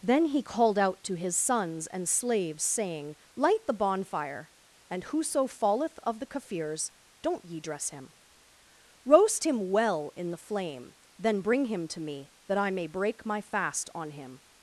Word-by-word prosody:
Then 270 +7 +5
he 295 -2 +1
called 225 -3 +3
out 190 -2 +2
to 190 - -3
his 175 0 -1
sons 170 -11 +2
and 180 -2 -4
slaves, 180 - +2
saying, 155 -9 0 0.2
"Light 395 - +3
the - - +2
bonfire, 190 -8 -3 0.4
and 180 +1 -6
whoso 300 -3 +1
falleth 240 +9 0
of 230 -1 -2
the 275 - -7
Kafirs 165 - -5 0.3
don't 330 - -3
ye 170 -2 -10
dress 155 -2 -4
him 140 -3 -16 0.9
roast 370 - +8
him 235 -12 0
well 200 -8 +2
in 175 -1 -6
the 170 - -7
flame, 170 - -7 0.2
then 220 -3 +1
bring 240 +8 +3
him 200 -9 -4
to 165 - -8
me 145 -3 -9 0.2
that 195 0 0
I 200 0 +2
may 180 -3 -3
break 195 +9 -3
my 210 -1 -2
fast 205 -2 -2
on 160 -2 -7
him!" 135 -2 -16
195 Hz, 170 wpm, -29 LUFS, 160-235 Hz, 0.9 s, roast